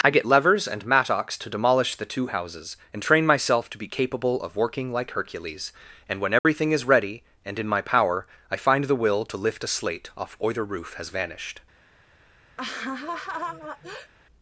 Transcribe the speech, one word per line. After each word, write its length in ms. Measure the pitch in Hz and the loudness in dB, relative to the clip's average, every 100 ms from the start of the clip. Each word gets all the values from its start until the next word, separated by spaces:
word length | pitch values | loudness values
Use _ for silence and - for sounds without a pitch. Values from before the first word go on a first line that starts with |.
I 60 | 143 | 6
get 180 | 139 | 4
levers 400 | 107 139 156 208 | 6 6 6 2
and 220 | - 104 101 | 0 -6 2
mattocks 500 | 135 123 101 - - | 2 4 -2 -2 -10
to 100 | 110 | -8
demolish 480 | 107 120 131 123 - | 0 4 4 2 -4
the 80 | |
two 240 | 107 - 123 | -6 -4 -2
houses, 480 | 92 87 82 - - - | -4 -6 -10 -14 -16 -14
and 100 | 104 | -8
train 240 | - 156 160 | 2 4 6
myself 420 | 139 - 120 - | 2 4 0 0
to 60 | 104 | -12
be 120 | 104 | -8
capable 520 | - 127 123 123 123 | -2 -2 0 0 0
of 140 | 90 | -2
working 380 | 98 117 - 127 | 0 0 0 -4
like 180 | 120 127 | -4 -4
Hercules, 640 | 104 - 87 85 76 - - - - - | -6 -6 -8 -8 -10 -12 -14 -20 -20 -8
and 140 | 98 | -2
when 120 | 98 | 2
everything 380 | 117 160 151 156 | 4 4 2 0
is 140 | 151 | 0
ready 380 | 123 127 101 110 _ _ | 4 4 4 -10 _ _
and 140 | 98 101 | -10 -6
in 80 | 107 | -2
my 140 | 101 | -2
power, 440 | - 123 98 90 - - _ | 2 2 4 0 -6 -20 _
I 80 | - | 0
find 280 | - 135 | 2 2
the 100 | 139 | 2
will 300 | 135 110 101 | 2 2 2
to 120 | 110 98 | -2 -2
lift 260 | 107 - | -2 -2
a 40 | - | -6
slate 420 | - 101 85 - - | -4 -4 -6 -12 -10
off 200 | 95 - | -10 -2
either 220 | 110 113 | -2 -2
roof 320 | 104 95 82 - | -4 -6 -8 -12
has 120 | 85 | -8
vanished.' 520 | 95 87 78 - - _ _ _ _ _ _ _ _ _ - 254 - 247 262 294 339 - 320 339 339 302 - 349 453 622 _ _ _ | -6 -6 -6 -12 -14 _ _ _ _ _ _ _ _ _ -12 -10 -8 -8 -8 -8 -8 -8 -6 -6 -8 -12 -14 -14 -16 -16 _ _ _